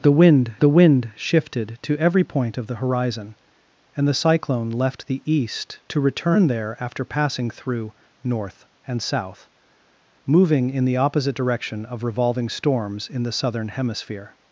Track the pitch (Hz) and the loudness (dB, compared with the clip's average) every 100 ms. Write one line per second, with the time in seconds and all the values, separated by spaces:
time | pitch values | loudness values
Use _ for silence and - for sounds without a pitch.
0 | 147 143 175 143 117 - 147 151 175 135 | 6 8 8 8 4 2 4 8 8 6
1 | 113 - - 165 - 127 107 117 - 147 | 0 -10 0 0 0 -8 -6 -10 -6 0
2 | 165 185 180 147 120 120 110 110 127 123 | 2 2 0 -2 -2 -4 -8 -6 -2 -2
3 | 123 113 104 110 _ _ _ _ _ - | -2 -4 -12 -18 _ _ _ _ _ -2
4 | 143 135 165 160 - 123 117 117 131 - | -2 2 2 2 0 -4 -2 -2 -4 -4
5 | - 135 - 156 117 - - - _ 151 | -8 -6 -2 -2 -2 -8 -14 -18 _ 0
6 | 139 - 170 170 165 117 110 113 123 - | 0 0 0 2 2 0 -6 -8 -10 -8
7 | 127 147 147 - 120 - - 120 110 _ | -6 -4 -4 -2 -6 -6 -6 -6 -6 _
8 | _ _ 123 117 98 - _ _ - 120 | _ _ -4 -4 -6 -12 _ _ -8 -6
9 | - 135 95 92 _ _ _ _ _ _ | -4 -4 -6 -14 _ _ _ _ _ _
10 | _ _ - 160 180 143 123 135 127 127 | _ _ 2 4 4 2 0 0 0 2
11 | 143 151 135 131 123 120 - 107 113 120 | 0 0 -2 -2 -2 -2 -6 -10 -8 -6
12 | 120 110 120 120 117 - 151 127 104 104 | -4 0 0 0 -4 -2 0 0 -4 -8
13 | - 135 120 - 131 113 110 131 127 107 | -8 -6 -4 -4 -4 -4 -6 -4 -4 -6
14 | - 104 101 _ _ | -10 -12 -12 _ _